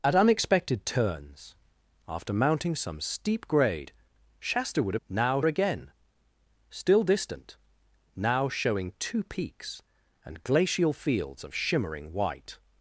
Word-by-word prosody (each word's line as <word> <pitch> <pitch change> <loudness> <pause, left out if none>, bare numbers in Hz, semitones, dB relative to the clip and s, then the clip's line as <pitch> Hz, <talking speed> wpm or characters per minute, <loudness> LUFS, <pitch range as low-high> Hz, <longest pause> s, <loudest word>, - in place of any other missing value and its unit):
At 140 +5 +4
unexpected 190 - +4
turns, 75 - -3 0.5
after 85 +5 -6
mounting 155 +9 +2
some 85 - -5
steep 215 - -3
grade, 115 - +2 0.5
Shasta - - 0
would - - -2
now 125 +8 +1
again, 190 +6 0 0.8
still 205 +4 +4
distant, 195 +1 -1 0.6
now 125 +7 +1
showing 95 -7 -1
two 225 -3 -2
peaks - - -8 0.4
and 80 +2 -15
glacial 160 +4 +3
fields 70 - -3
of - - -13
shimmering 75 0 -1
white. 100 +1 -4
130 Hz, 110 wpm, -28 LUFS, -, 0.8 s, At